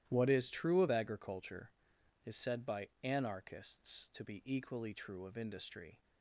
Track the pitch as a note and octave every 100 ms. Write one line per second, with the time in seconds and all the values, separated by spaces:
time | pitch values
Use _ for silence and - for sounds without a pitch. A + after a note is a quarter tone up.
0 | _ B2 B2+ C3+ B2 - D#3+ F3+ F3 A#2
1 | G#2+ G#2 - F#2+ - F2+ - _ _ _
2 | _ _ - A2 B2+ A#2+ B2 G#2 G2 _
3 | C3 C#3 A#2+ F#2+ - F2+ - - - -
4 | - - G#2+ G2+ - C3+ C3 B2 A2+ G#2
5 | - F#2 F#2+ A2+ A2 G2 - G2+ D#2+ -
6 | _ _